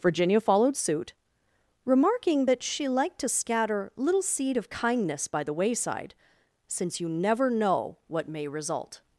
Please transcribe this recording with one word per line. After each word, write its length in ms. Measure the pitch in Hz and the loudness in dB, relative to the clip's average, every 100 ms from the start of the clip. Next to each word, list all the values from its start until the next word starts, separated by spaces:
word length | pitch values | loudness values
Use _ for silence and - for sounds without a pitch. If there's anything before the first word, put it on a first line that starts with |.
Virginia 400 | 175 170 180 214 | 2 2 4 4
followed 340 | 214 196 254 | 4 4 4
suit, 380 | 277 - 151 - _ _ _ _ _ _ _ | 2 -2 -2 -4 _ _ _ _ _ _ _
remarking 640 | - 262 330 480 - 294 | 2 4 4 2 0 2
that 180 | 262 254 | 2 0
she 240 | - - 277 | -2 -4 -2
liked 320 | 254 320 - | 0 -2 -4
to 100 | 277 | -4
scatter 640 | - - 226 220 208 196 - | -4 -2 -2 0 -2 -4 -4
little 240 | 285 392 | 0 0
seed 360 | 370 - 269 247 | 0 -2 -2 -2
of 160 | 196 | -4
kindness 580 | - 233 247 180 147 - | -4 0 0 0 -2 -4
by 160 | 151 | -4
the 100 | 151 | -4
wayside, 640 | 151 202 226 165 117 - - _ _ _ _ _ | -2 0 0 -4 -6 -10 -18 _ _ _ _ _
since 320 | - 180 - | -4 -4 -4
you 80 | 170 | -4
never 420 | 165 196 226 262 | 0 0 2 2
know 480 | 226 208 156 107 165 _ | 2 2 2 -2 -12 _
what 220 | 160 151 | -6 -4
may 180 | 156 147 | -6 -6
result. 540 | 143 151 147 - - _ | -6 -4 -6 -6 -16 _